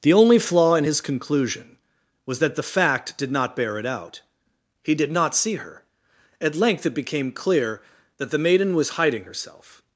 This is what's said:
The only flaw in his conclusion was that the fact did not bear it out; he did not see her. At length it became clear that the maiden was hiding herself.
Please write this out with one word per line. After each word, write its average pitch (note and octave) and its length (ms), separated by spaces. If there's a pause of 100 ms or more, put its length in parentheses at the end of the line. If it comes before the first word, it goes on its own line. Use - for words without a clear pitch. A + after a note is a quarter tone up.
The D3+ 120
only A3+ 260
flaw E3+ 360
in D#3+ 80
his D3 200
conclusion C3+ 760 (480)
was B2+ 140
that D#3 160
the D3+ 80
fact D#3 540
did C3+ 140
not C3+ 240
bear A2 240
it G#2+ 60
out; A#2+ 360 (600)
he D3+ 140
did D3+ 160
not D#3+ 240
see A2 200
her. - 280 (580)
At D#3 140
length F#3+ 300
it C3+ 100
became C3+ 360
clear B2 500 (360)
that C3+ 140
the D3+ 80
maiden F3+ 360
was D3+ 160
hiding B2+ 340
herself. - 600 (120)